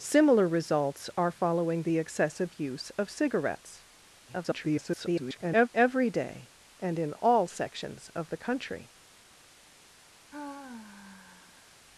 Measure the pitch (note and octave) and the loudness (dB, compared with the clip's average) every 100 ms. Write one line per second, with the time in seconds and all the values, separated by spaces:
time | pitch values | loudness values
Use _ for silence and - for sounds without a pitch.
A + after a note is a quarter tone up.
0 | - D4 D4+ A3+ F3+ E3 D#3+ D3+ C#3+ - | 6 6 8 8 6 2 2 2 0 -4
1 | - - F3 - F3 E3+ E3 E3 E3 D#3+ | -8 0 0 2 0 2 0 0 0 0
2 | D#3+ - D#3 - F3+ - C#3+ C3 - - | -2 0 0 0 -6 -4 -6 -6 -8 -6
3 | G3+ - D4+ G#3+ C3+ D#2+ - - - - | -6 -2 0 0 -2 -4 -10 -20 -20 -20
4 | - - - - E3+ D#3+ D#3 D3 - E3+ | -20 -20 -12 -8 -4 -4 -2 -2 -2 -6
5 | - E3+ B2+ - F3 G#3+ A#3+ A3 B3 B3+ | -2 -4 -4 -6 0 2 4 4 2 2
6 | A#3+ E3+ B2+ B2+ B2+ - - - F#3 E3 | 0 0 -4 -10 -18 -20 -20 -8 -4 -2
7 | D3+ - A3+ A#3+ F3 - A2+ - - - | -4 0 4 4 2 -4 -8 -6 -12 -12
8 | - E3+ D#3+ E3 - B3+ - E2 - - | -12 -10 -8 -8 -4 -4 -6 -12 -14 -20
9 | - - - - - - - - - - | -20 -20 -20 -20 -20 -20 -20 -20 -20 -20
10 | - - - C#4+ D4 C#4 C4+ A#3 G#3+ G3+ | -20 -20 -20 -14 -14 -14 -16 -16 -18 -20
11 | G3 F#3+ F#3 F#3 - - - - - | -20 -20 -20 -20 -20 -20 -20 -20 -20